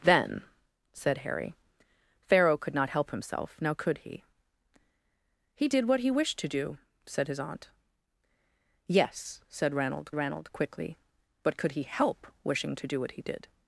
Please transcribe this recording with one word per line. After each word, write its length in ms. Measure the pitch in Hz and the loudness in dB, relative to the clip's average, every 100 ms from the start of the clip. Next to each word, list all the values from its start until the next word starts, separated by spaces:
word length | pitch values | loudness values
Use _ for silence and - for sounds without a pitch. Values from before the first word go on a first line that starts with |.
"Then," 400 | 170 170 50 50 - _ _ _ _ | 8 6 4 -6 -10 _ _ _ _
said 260 | - 147 139 | -2 -2 0
Harry, 340 | - - - - _ _ _ _ _ _ | -4 -6 -6 -12 _ _ _ _ _ _
"Pharaoh 360 | _ 190 170 151 | _ 6 8 4
could 160 | - | 0
not 160 | 143 135 | 0 2
help 220 | 151 147 | 0 0
himself. 500 | 113 - - - - | -4 -6 -6 -6 -4
Now, 120 | 156 | -4
could 260 | 151 - 156 | 0 -2 -2
he?" 240 | - - _ _ _ _ _ _ _ _ _ _ _ _ _ | -8 -16 _ _ _ _ _ _ _ _ _ _ _ _ _
"He 120 | _ 294 | _ 2
did 200 | 269 233 | 2 4
what 120 | 262 | 2
he 100 | 254 | 2
wished 300 | 269 311 - | 2 0 -2
to 80 | 151 | -4
do," 320 | 139 151 147 _ _ | -2 -4 -10 _ _
said 220 | - - 143 | -8 -4 -2
his 120 | 139 | -4
aunt. 300 | 147 - - _ _ _ _ _ _ _ _ _ _ _ - | -6 -8 -14 _ _ _ _ _ _ _ _ _ _ _ 2
"Yes," 540 | 185 147 - - - _ | 2 2 -2 -14 -16 _
said 260 | - 151 | -2 0
Ranald 400 | 143 135 143 147 147 | 0 -2 -4 -6 -4
Ranald, 380 | 147 151 160 | -4 -6 -10
quickly, 440 | - - - 165 160 _ _ _ _ | -4 -4 -4 -10 -10 _ _ _ _
"but 140 | 156 - | -4 0
could 160 | - | -2
he 100 | 139 | -2
help 440 | 135 - 269 - - _ | -6 2 2 2 -12 _
wishing 300 | - 139 - 139 | -4 -2 -4 -6
to 100 | 135 | -4
do 140 | 139 | -4
what 120 | 127 | -4
he 100 | - | -8
did?" 260 | - - - _ | -10 -10 -12 _